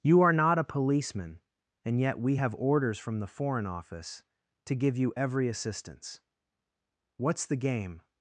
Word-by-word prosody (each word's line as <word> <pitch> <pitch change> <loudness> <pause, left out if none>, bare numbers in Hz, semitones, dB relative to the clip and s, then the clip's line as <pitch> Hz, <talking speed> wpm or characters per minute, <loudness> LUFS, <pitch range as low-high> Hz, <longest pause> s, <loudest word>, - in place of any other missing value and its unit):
You 170 +5 +8
are 175 -1 +8
not 160 +2 +5
a 165 - +3
policeman 130 - -2 0.4
and 120 +2 0
yet 135 -2 0
we 130 +4 +1
have 130 -5 -1
orders 130 -4 +1
from 110 -2 -5
the 100 - -6
Foreign 125 +1 -3
Office 85 -2 -10 0.4
to 140 - -2
give 130 0 +1
you 130 -3 +1
every 130 0 0
assistance. 110 -3 -7 1.0
What's 155 +7 -1
the 145 - -2
game?" 110 -11 -4
130 Hz, 160 wpm, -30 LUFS, 110-140 Hz, 1.0 s, You